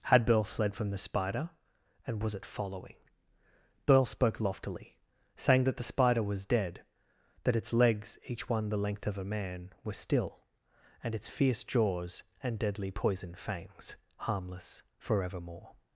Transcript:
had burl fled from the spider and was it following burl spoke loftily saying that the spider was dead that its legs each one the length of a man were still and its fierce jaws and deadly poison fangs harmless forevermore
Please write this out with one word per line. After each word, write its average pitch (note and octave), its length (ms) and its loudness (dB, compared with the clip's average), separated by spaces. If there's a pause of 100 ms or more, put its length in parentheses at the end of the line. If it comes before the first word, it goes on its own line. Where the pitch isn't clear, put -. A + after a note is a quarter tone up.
had B2 200 6
burl A2+ 180 4
fled G#2 320 -2
from G#2 140 -2
the G2+ 80 -4
spider G#2 540 -2 (560)
and A2 140 -4
was A2 120 0
it G2+ 120 -8
following F#2+ 500 -8 (880)
burl C3+ 200 8
spoke - 360 0
loftily - 560 -4 (400)
saying C3 280 4
that B2+ 120 0
the A#2 60 -6
spider B2 400 4
was G2+ 220 -2
dead G2 400 0 (580)
that A#2 140 2
its - 160 -2
legs A#2 540 2
each - 240 -6
one A2 200 0
the G#2 100 0
length G2+ 280 -2
of G2+ 120 -2
a F#2+ 60 -4
man F#2+ 460 -6 (140)
were G#2+ 80 -4
still - 520 -2 (580)
and A2+ 120 -2
its - 140 -4
fierce C3 360 0
jaws F#2 580 0 (200)
and A#2 160 -2
deadly G2 320 -2
poison F#2+ 440 -2
fangs - 640 -8 (220)
harmless F#2 640 -6 (160)
forevermore F2+ 760 -4 (180)